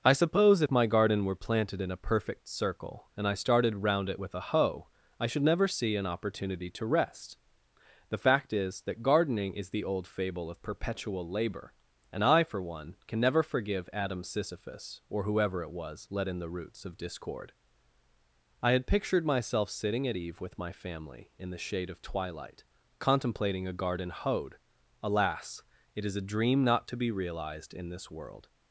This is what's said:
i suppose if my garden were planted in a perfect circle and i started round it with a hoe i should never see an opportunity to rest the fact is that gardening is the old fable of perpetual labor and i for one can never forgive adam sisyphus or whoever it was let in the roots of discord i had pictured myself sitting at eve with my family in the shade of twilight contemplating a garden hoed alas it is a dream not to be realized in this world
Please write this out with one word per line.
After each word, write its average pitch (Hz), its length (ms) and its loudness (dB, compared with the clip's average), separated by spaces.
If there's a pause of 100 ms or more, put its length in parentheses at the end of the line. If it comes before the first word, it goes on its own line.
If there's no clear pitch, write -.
i 131 100 8
suppose 185 500 6
if 151 100 4
my 123 160 6
garden 107 380 6
were 95 100 0
planted 104 460 -2
in 92 100 -2
a 90 60 -4
perfect - 500 -2
circle - 600 -4 (100)
and 104 100 -2
i 101 80 2
started 117 480 2
round 101 260 2
it 92 120 -6
with 92 160 -8
a 92 60 -4
hoe - 480 0 (300)
i 117 80 -2
should 143 160 0
never 175 240 4
see 110 300 0
an 98 80 0
opportunity 92 680 -4
to - 140 -6
rest - 540 -2 (720)
the 104 80 -2
fact 131 340 4
is 95 300 -2
that 104 180 -6
gardening 127 540 2
is 101 160 -6
the 104 140 -2
old 95 220 -2
fable 87 440 -4
of - 100 -12
perpetual 98 680 -6
labor 104 460 -4 (400)
and 104 100 0
i 156 220 6
for 101 160 -4
one 85 360 -8 (100)
can 113 140 -2
never 135 220 4
forgive 101 480 -2
adam 95 320 -4
sisyphus - 880 -8
or 101 140 -2
whoever 104 400 0
it 80 80 -8
was 80 400 -10
let 98 180 0
in 90 120 -4
the 82 100 -6
roots 85 340 -10
of 87 140 -12
discord - 540 -8 (1120)
i 120 100 4
had 127 140 2
pictured 190 380 2
myself 123 460 2
sitting 117 360 -2
at 110 100 -2
eve 85 260 -6
with - 160 -10
my 87 140 -6
family 78 680 -12
in 92 100 -8
the 90 80 -6
shade 90 320 -4
of 85 140 -12
twilight 90 640 -6 (340)
contemplating 107 680 0
a 92 60 -4
garden 90 380 -2
hoed 82 460 -4 (460)
alas 101 600 0 (320)
it 104 100 -6
is 101 120 -2
a 98 120 -4
dream 120 340 2
not 120 240 2
to 120 100 -8
be 120 140 -2
realized 82 640 -6
in 90 160 -8
this 87 220 -10
world 60 380 -12 (220)